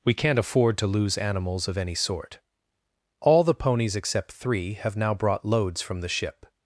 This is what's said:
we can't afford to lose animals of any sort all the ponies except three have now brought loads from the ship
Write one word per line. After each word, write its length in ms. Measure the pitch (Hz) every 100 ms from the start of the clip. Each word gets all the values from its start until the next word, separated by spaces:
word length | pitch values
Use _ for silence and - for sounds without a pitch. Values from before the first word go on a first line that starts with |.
we 100 | 123
can't 260 | 117 156 127
afford 380 | 107 131 117 107
to 80 | 101
lose 300 | 104 101 -
animals 500 | 101 95 90 92 90
of 100 | 95
any 180 | 90
sort 440 | 85 - 90 - - _ _ _ _ _ _ _ _
all 240 | 147 160
the 100 | 170
ponies 420 | - 135 120 113
except 360 | 101 - 107 -
three 420 | - 127 107 90
have 240 | 107 117 104
now 160 | 107
brought 320 | 104 104 95
loads 360 | 104 113 95 85
from 200 | - 92
the 80 | 87
ship 360 | - 82 - - _